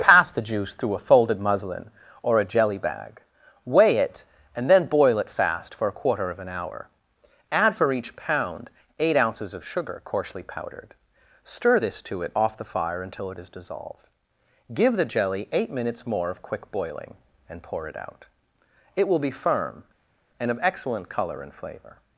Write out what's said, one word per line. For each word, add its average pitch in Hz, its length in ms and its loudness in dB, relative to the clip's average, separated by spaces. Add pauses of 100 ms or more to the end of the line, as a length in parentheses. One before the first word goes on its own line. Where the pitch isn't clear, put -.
Pass 180 300 8
the 127 100 -2
juice 104 320 -4
through 104 220 -2
a 92 40 -8
folded 113 400 4
muslin, 98 460 -2 (380)
or 117 160 4
a 104 60 2
jelly 107 340 2
bag; 87 420 -6 (440)
weigh 156 320 6
it, - 280 -2 (300)
and 123 120 -4
then 175 200 6
boil 135 320 6
it 101 120 -2
fast 85 460 -2
for 107 140 0
a - 100 -8
quarter 104 320 -2
of 87 100 -8
an 92 80 -10
hour; 87 440 -8 (600)
add 196 240 2
for 147 160 2
each 127 240 -4
pound, 117 540 -4 (300)
eight 156 180 2
ounces 113 380 0
of 87 100 -12
sugar - 400 -6
coarsely 95 380 -4
powdered, - 500 -12 (500)
stir - 360 2
this 110 240 -2
to 92 200 -6
it 82 140 -4
off 110 220 2
the 107 120 -12
fire 87 320 -2
until 95 300 -8
it 95 60 -12
is 90 100 -14
dissolved, - 600 -14 (640)
give 220 240 2
the 170 80 2
jelly 101 480 -2
eight 220 180 -2
minutes 117 340 -4
more 92 240 -2
of 92 120 -10
quick - 300 -8
boiling, 82 420 -6 (340)
and 85 140 -12
pour 80 260 -8
it - 80 -12
out. - 300 -14 (720)
It 196 100 2
will 170 120 2
be 139 120 0
firm, 87 520 -2 (560)
and 120 100 0
of 117 140 0
excellent 120 440 -2
colour 82 340 -4
and 71 120 -14
flavour. - 460 -14 (180)